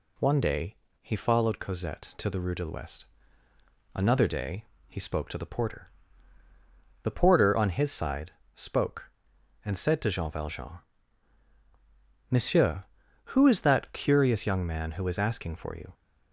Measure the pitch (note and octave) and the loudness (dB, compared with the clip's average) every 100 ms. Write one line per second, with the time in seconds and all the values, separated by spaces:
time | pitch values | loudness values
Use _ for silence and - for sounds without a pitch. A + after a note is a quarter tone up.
0 | _ _ C3 D3 D#2+ D2 F#2 _ _ _ | _ _ 0 2 0 -2 -4 _ _ _
1 | - G#2+ - A#2 A2+ G#2+ - F2 F2 - | -6 -4 2 2 2 -2 -6 -6 -6 -8
2 | - - G#2 F#2 F2+ F2 E2 - - - | -14 -6 -4 -2 -4 -4 -6 -8 -10 -14
3 | - _ _ _ _ _ _ _ _ - | -18 _ _ _ _ _ _ _ _ -2
4 | G2+ C3+ G2+ D2 C2 F#2+ - _ _ - | 2 4 2 0 -4 -8 -12 _ _ -8
5 | - E2 D2 E2+ E2 - A#2 - - - | -4 -4 -4 -8 -6 -4 -4 -6 -20 -20
6 | _ - - - - - - - _ _ | _ -20 -20 -20 -20 -20 -20 -20 _ _
7 | A2 - F3+ E3 G2+ G2+ G2+ F2+ D3 - | -10 4 6 8 6 4 0 0 -2 -2
8 | D2+ C#2+ D#2+ _ _ - - C3 G2 - | -4 -4 -8 _ _ -10 -4 -2 -2 -6
9 | - _ _ _ _ _ G#2 G2 - D#3 | -18 _ _ _ _ _ -6 -2 0 0
10 | A2 F#2+ D#2+ D#2 D2+ - B1+ E2+ _ _ | -2 -2 -4 -4 -6 -8 -12 -14 _ _
11 | _ _ _ _ _ _ _ _ _ _ | _ _ _ _ _ _ _ _ _ _
12 | _ _ _ B2 - E3+ G#2 E2 - _ | _ _ _ 0 4 4 4 0 -12 _
13 | _ _ - C4 C#4 G#3 D3 C3+ - - | _ _ -2 4 6 6 4 2 0 -4
14 | - C#3+ C3 A2+ - F#2+ F2 D#2+ D#2+ E2 | 2 4 4 2 0 -2 -2 -4 -4 -4
15 | F#2 F2 G#2 A#2 - D#2 G1+ - - - | -2 0 -2 -2 -6 -8 -8 -10 -14 -18
16 | _ _ _ | _ _ _